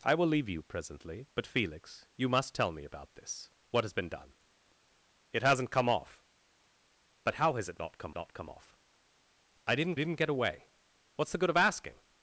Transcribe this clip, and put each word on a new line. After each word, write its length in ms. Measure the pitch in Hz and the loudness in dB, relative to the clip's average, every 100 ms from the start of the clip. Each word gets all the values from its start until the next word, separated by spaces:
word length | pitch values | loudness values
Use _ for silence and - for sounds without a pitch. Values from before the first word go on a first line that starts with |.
"I 120 | - | 2
will 120 | 160 170 | 4 4
leave 220 | 151 113 | 2 0
you 140 | 80 | -6
presently; 640 | - - - 73 82 92 135 | -6 -8 -8 -12 -10 -12 -6
but, 100 | - | -6
Felix, 600 | - - 95 76 - - - | -2 0 0 -4 -16 -20 -20
you 120 | - 127 | -4 0
must 280 | 127 - | 2 0
tell 160 | - 104 | -2 -2
me 120 | 76 | -2
about 320 | 71 71 71 | -10 -12 -14
this. 360 | - - - - _ _ | -16 -12 -12 -14 _ _
What 140 | 120 | 0
has 100 | 110 | 0
been 160 | - 87 | -4 -6
done?" 240 | 76 - _ _ _ _ _ _ _ _ _ _ | -8 -12 _ _ _ _ _ _ _ _ _ _
"It 120 | 117 | 0
hasn't 280 | 131 131 127 | 2 2 2
come 160 | 131 120 | 2 4
off." 360 | 104 - - _ _ _ _ _ _ _ _ _ _ | 2 -2 -20 _ _ _ _ _ _ _ _ _ _
"But 120 | - | -8
how 180 | - 160 | 2 2
has 160 | 123 87 | 2 -4
it 80 | 87 | -6
not 180 | 80 - | -8 -8
come 180 | 87 80 | -10 -8
not 180 | 82 | -10
come 180 | - 82 | -12 -14
off?" 280 | - - _ _ _ _ _ _ _ _ _ - | -14 -20 _ _ _ _ _ _ _ _ _ -2
"I 80 | |
didn't 200 | 123 170 | 0 0
didn't 220 | 151 160 165 | 0 -2 0
get 140 | 156 | 0
away. 380 | 139 113 - - _ _ _ _ - | 2 0 -2 -16 _ _ _ _ -4
What's 160 | 151 | -2
the 60 | 175 | 2
good 120 | 175 | 4
of 80 | 165 | 6
asking?" 420 | 202 - - - _ _ | 4 2 -12 -18 _ _